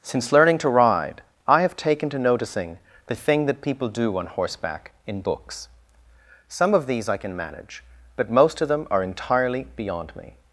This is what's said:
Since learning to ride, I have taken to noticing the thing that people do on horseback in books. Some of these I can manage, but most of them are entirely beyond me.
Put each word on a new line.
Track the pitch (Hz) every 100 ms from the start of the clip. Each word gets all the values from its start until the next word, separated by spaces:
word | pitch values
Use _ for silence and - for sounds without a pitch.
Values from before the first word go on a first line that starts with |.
Since | - 131 -
learning | 147 165 165
to | 151
ride, | 123 120 90 71 - - _ -
I | 151
have | 175
taken | - 156 151 151
to | 135
noticing | 123 123 113 104 85 82 _ - -
the |
thing | 117 - 151
that | 143 131
people | 147 135 120
do | 110 117 92
on |
horseback | 87 - 87 - 82 78 - _
in | - 98
books. | 92 80 - - - - _ _ _ _ _ - _
Some | - 180
of | 202 131
these | 120 107
I | 101
can | 101
manage, | 90 80 73 - - - - -
but | - 107
most | 120 156 -
of | 147
them | 151 156
are | 98
entirely | 95 92 - 127 127 127 131 -
beyond | 101 85 80
me. | - - - _